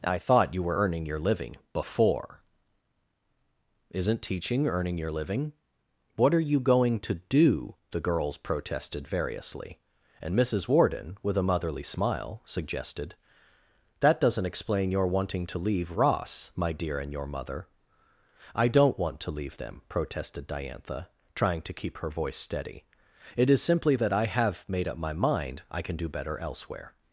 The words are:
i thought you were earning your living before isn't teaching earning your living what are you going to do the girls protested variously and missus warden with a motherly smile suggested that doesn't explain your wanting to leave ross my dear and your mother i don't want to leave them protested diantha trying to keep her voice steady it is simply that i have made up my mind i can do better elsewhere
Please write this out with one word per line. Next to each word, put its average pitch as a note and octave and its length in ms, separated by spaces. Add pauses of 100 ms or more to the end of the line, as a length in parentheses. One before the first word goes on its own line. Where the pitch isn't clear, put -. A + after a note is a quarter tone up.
i F2+ 140
thought G#2+ 380
you F#2 80
were E2+ 160
earning E2+ 280
your D2+ 140
living D#2+ 380 (160)
before - 680 (1500)
isn't G2+ 300
teaching A#2+ 440
earning F2+ 320
your D#2+ 140
living F#2+ 400 (640)
what C3 180
are E3 140
you D3 140
going B2 400
to - 140
do F#2 600 (160)
the F2 80
girls E2 380
protested - 720
variously - 720 (400)
and F2+ 160
missus A2+ 320
warden F#2+ 520
with G2 160
a F#2+ 60
motherly E2+ 400
smile F#2+ 600
suggested D2 680 (840)
that D3 220
doesn't A2 240
explain F#2+ 440
your F#2+ 180
wanting F#2 400
to - 120
leave F2 320
ross G#2+ 640
my E2+ 160
dear D2+ 260
and C#2+ 140
your C#2+ 160
mother C2+ 400 (880)
i A#2+ 140
don't C3+ 280
want D#2 240
to - 100
leave D2 260
them A1 320
protested - 580
diantha C#2 600 (260)
trying F2+ 280
to - 100
keep - 240
her D#2+ 120
voice D#2 280
steady - 480 (500)
it B2 140
is C#3 120
simply D#3+ 360
that A2 160
i A2 140
have G#2+ 420
made F#2 180
up C#2 100
my D#2+ 140
mind D#2+ 580
i - 120
can E2+ 160
do E2 100
better D2+ 300
elsewhere - 560 (200)